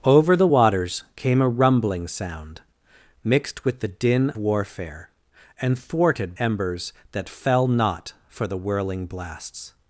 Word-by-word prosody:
Over 155 +7 +7
the 185 +1 +5
waters 110 - +4
came 130 0 +2
a 130 - +4
rumbling 115 -8 +2
sound, 80 -3 -9 0.6
mixed 130 +5 0
with 125 -1 -2
the 110 - -3
din 125 +7 +1
warfare, 105 -6 -4 0.5
and 130 -1 0
thwarted 140 - 0
embers 95 -6 -3 0.2
that - - -6
fell 130 -1 +1
not, 115 -4 0 0.2
for - - -5
the 95 - -6
whirling 95 -1 -4
blasts. 90 -3 -11
110 Hz, 135 wpm, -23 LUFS, 95-130 Hz, 0.6 s, Over